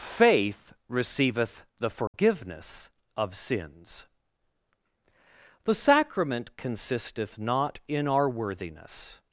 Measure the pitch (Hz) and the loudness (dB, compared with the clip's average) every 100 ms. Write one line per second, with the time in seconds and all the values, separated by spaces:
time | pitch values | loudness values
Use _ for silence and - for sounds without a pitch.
0 | - - 233 156 101 101 - - _ 123 | -12 6 6 6 2 -6 -18 -20 _ -2
1 | 120 - 131 113 113 - - _ 113 - | -2 0 0 2 -2 -4 -20 _ -4 -2
2 | 110 - 214 180 98 78 - - - _ | -6 2 2 2 -8 -12 -12 -14 -16 _
3 | _ - 104 95 - 113 80 80 85 - | _ -4 -4 -4 -4 -4 -4 -16 -20 -20
4 | - _ _ _ _ _ _ _ _ _ | -20 _ _ _ _ _ _ _ _ _
5 | _ _ _ - - _ - 214 - 285 | _ _ _ -20 -20 _ 0 2 6 6
6 | 302 - 156 120 120 - 131 110 - 120 | 4 -2 0 -2 -6 -8 -6 -6 -4 -4
7 | - - 107 - 110 127 143 - - 147 | -4 -6 -6 -4 -2 0 0 -4 -6 -2
8 | 147 135 143 117 104 92 90 80 - - | 2 2 2 0 -4 -4 -8 -10 -16 -14
9 | - - _ | -16 -20 _